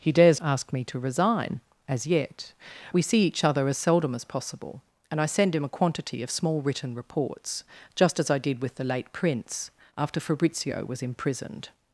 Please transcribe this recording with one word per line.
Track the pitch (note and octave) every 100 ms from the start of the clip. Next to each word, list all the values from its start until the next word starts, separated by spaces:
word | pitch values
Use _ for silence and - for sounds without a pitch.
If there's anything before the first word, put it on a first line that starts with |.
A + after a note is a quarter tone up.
He | D#3+
dares | D3+ E3+ D3
ask | D#3 C3+ -
me | C3
to | A#2+ C3+
resign, | C3 C3 G3 A3 - - _ _ -
as | B2+
yet, | D3 E3+ - - - _ - - -
we | F3+
see | - A3+
each | F#3 -
other | D#3 C#3 C#3
as | C3+
seldom | - E3+ D#3
as | A#2+
possible, | - C3 - - - - _ _ _
and | D#3
I | D3+
send | - G3
him | D#3+
a | C#3+
quantity | - F3 - - A#2+
of | B2
small | - E3 D#3
written | C#3 C3 C3
reports, | A#2+ - - B2+ - - - - - -
just | - F3+ -
as | D3+
I | C#3
did | C#3 B2
with | B2+ -
the |
late | C3 B2+ -
prince | - F3 B2 - - - _ - -
after | D3 D#3+
Fabrizio | - D3+ E3 - C#3 -
was | G2+ B2+
imprisoned. | B2+ B2+ C#3+ C3 - - - _ _